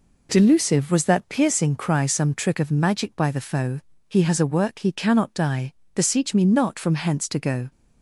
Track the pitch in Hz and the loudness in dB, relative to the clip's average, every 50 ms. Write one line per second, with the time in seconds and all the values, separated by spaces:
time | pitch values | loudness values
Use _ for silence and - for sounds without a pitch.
0 | _ _ _ _ _ - - 190 196 226 302 330 - - 165 143 139 151 180 165 | _ _ _ _ _ 0 2 4 6 6 4 4 2 0 0 0 0 0 -2 0
1 | - - 175 185 _ _ - - 294 311 - - 170 147 143 - - - 160 143 | 2 2 0 0 _ _ -2 0 0 0 2 0 0 -2 -2 -2 -2 -2 0 0
2 | 139 139 - - 156 147 139 - - 190 165 - 156 147 151 147 160 180 202 - | 0 -2 -2 0 0 -2 -2 -2 -2 -2 -2 -2 -2 0 0 0 2 0 0 -2
3 | - - _ - 160 143 139 139 - - - 143 131 127 131 147 _ - - _ | -6 -8 _ -2 -2 -2 -2 -4 -6 -4 -4 -2 -2 -2 -4 -8 _ -16 -20 _
4 | _ _ - 196 170 160 175 160 160 139 143 165 196 220 _ - - 196 - - | _ _ 0 2 2 2 2 0 0 0 2 0 -2 -2 _ -4 -4 -4 -4 -2
5 | - 214 233 226 202 - _ - 165 147 135 127 127 135 _ _ _ _ _ - | 0 2 2 2 2 0 _ -2 -2 -2 -2 -4 -6 -8 _ _ _ _ _ -2
6 | 175 - - 262 269 - - 202 185 190 220 285 262 180 - - - 175 160 151 | -2 0 0 -2 -2 0 2 2 4 4 4 4 2 0 -4 -4 -2 -2 -2 0
7 | 160 170 151 147 - - - 151 - 143 131 127 123 131 _ _ _ _ _ _ | 0 -2 -2 -2 -4 -6 -6 -4 -2 -2 -4 -4 -6 -10 _ _ _ _ _ _